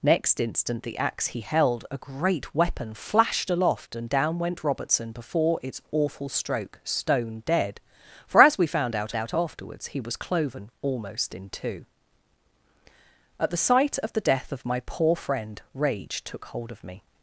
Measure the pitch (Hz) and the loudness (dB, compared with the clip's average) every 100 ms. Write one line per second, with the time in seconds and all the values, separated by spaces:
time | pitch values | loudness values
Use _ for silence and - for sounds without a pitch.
0 | 143 165 - - 117 85 - 117 120 - | 4 4 2 0 -2 -2 -4 -4 -6 -4
1 | 131 - - 120 104 156 139 120 - - | -4 -2 -6 -6 -2 4 4 2 -6 -10
2 | - 135 180 170 - 147 170 - 113 110 | -8 -2 0 0 -2 0 2 0 -6 -10
3 | - 214 226 - - 175 180 117 - 117 | 2 4 4 0 0 4 4 2 -4 -8
4 | 117 139 151 170 175 175 151 135 123 - | 0 2 2 0 -2 0 0 -2 0 0
5 | 113 113 - 170 160 165 131 - _ 156 | -2 -10 -2 2 2 2 -4 -10 _ 0
6 | 147 - 143 - - 123 104 - - - | 0 -2 -4 -4 -2 -4 -4 -10 -6 -4
7 | - 135 117 110 - 165 101 - _ _ | 2 2 0 -6 0 2 0 -6 _ _
8 | - - - - 294 - 170 160 123 110 | -20 -20 4 8 8 8 2 2 0 -2
9 | 107 110 113 170 170 - 98 90 - 143 | -2 -4 0 0 0 -4 -12 -10 -8 -6
10 | 117 - - 175 147 104 101 _ 139 127 | -6 -8 -2 0 0 -4 -14 _ -2 -2
11 | 101 104 - 95 95 - 123 92 - _ | -4 -6 -6 -6 -10 -6 -6 -6 -10 _
12 | _ _ _ _ _ _ _ _ - _ | _ _ _ _ _ _ _ _ -20 _
13 | _ _ _ - 160 170 - 254 285 - | _ _ _ -4 -2 0 4 4 4 -2
14 | 226 - 156 135 - 135 123 123 - - | -4 0 2 0 -2 -8 -4 -4 -4 2
15 | 160 170 - 131 110 104 - 131 143 104 | 2 2 0 -4 -4 -12 -14 -2 -2 -2
16 | - - - - - 123 113 113 92 95 | -6 -10 -10 -12 -8 -8 -8 -10 -12 -14
17 | _ _ | _ _